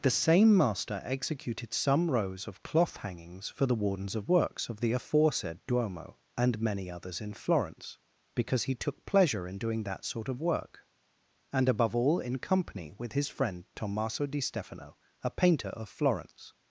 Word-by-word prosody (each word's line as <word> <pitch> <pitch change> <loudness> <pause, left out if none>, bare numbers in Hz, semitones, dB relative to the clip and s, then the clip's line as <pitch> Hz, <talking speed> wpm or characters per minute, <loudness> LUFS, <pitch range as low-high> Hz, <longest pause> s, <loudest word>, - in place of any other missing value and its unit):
The 135 - +4
same 195 - +7
master 105 - +2
executed 130 -4 -4
some 145 +5 +3
rows 100 -7 -1
of 100 -3 -11
cloth 170 +2 +2
hangings 90 0 -9
for 135 - 0
the 125 - +3
Wardens 100 -1 -2
of 105 -2 -4
Works 180 -2 +2
of 115 -3 -8
the 115 0 +1
aforesaid 135 - +2
Duomo, 115 -10 -2 0.2
and 120 -2 +2
many 100 -5 -2
others 90 +1 -7
in 105 -1 -7
Florence, 125 - -1 0.3
because 120 0 0
he 130 - -1
took 135 +3 -5
pleasure 150 - +4
in 95 +2 -8
doing 115 0 -2
that 95 -2 -6
sort 115 -1 -4
of 130 0 -4
work, 170 0 -2 0.7
and 130 -1 +3
above 120 -2 +2
all 140 +8 +3
in 125 +1 -3
company 100 - -2
with 120 0 -7
his 140 0 0
friend 95 -10 -3
Tommaso 110 +5 -2
di 145 0 -3
Stefano, - - -6 0.3
a - - 0
painter 175 -6 +3
of 110 -1 -8
Florence. - - -2
120 Hz, 170 wpm, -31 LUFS, 100-140 Hz, 0.7 s, same